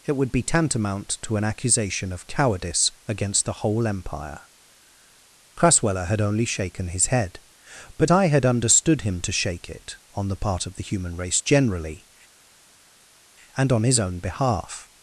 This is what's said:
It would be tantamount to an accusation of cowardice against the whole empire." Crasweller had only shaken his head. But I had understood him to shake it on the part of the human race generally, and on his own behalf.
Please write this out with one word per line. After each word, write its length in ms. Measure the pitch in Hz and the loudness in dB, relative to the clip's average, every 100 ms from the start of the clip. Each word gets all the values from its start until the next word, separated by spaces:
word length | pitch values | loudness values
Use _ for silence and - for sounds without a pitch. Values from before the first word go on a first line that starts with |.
It 80 | - | -2
would 180 | 139 131 | 0 0
be 120 | 131 | 0
tantamount 720 | - 165 156 117 104 98 - - | 2 2 2 0 0 -4 -6 -10
to 140 | - | -2
an 80 | 107 | 0
accusation 680 | 107 107 123 120 101 - 98 | 0 -2 0 0 0 -4 -6
of 160 | 90 - | -8 -8
cowardice 640 | - 139 92 90 - - - - | 0 0 0 -4 -2 -2 -4 -8
against 380 | 104 98 98 | -4 -2 -2
the 80 | - | -2
whole 340 | - 113 110 113 | -2 0 0 0
empire." 600 | 101 - 73 73 71 - _ _ _ _ _ _ _ _ _ _ | -2 -6 -10 -10 -14 -20 _ _ _ _ _ _ _ _ _ _
Crasweller 500 | - 175 - 110 92 | 2 4 6 4 0
had 160 | 87 107 | 0 0
only 240 | 104 107 | 2 2
shaken 420 | 117 - 92 - 90 | 0 -2 -4 -4 -6
his 200 | 92 - | 0 2
head. 320 | 127 92 - - _ - - - - | 2 0 -8 -20 _ -20 -20 -18 0
But 140 | 156 | 4
I 180 | 180 190 | 6 6
had 180 | 147 | 4
understood 560 | 127 120 113 - - 151 | 4 2 4 4 4 2
him 200 | 107 90 | 2 -2
to 100 | - | -4
shake 380 | - 104 87 - | -4 -4 -6 -12
it 280 | 80 - - _ | -16 -16 -20 _
on 140 | - 98 | -6 -4
the 100 | 95 | -2
part 280 | 107 90 | -2 -2
of 100 | - | -6
the 80 | - | -10
human 320 | - 101 90 | -6 -6 -4
race 260 | 85 90 - | -6 -2 -2
generally, 680 | - 143 127 90 78 - - _ - _ _ _ _ _ _ _ _ _ _ - - - | 2 4 4 -2 -8 -12 -18 _ -20 _ _ _ _ _ _ _ _ _ _ -20 -12 -2
and 160 | 135 | 2
on 100 | 117 | 2
his 160 | 117 127 | 4 2
own 220 | 95 90 | 0 -4
behalf. 680 | 92 - 135 95 - - - _ | -8 -2 0 0 -4 -18 -18 _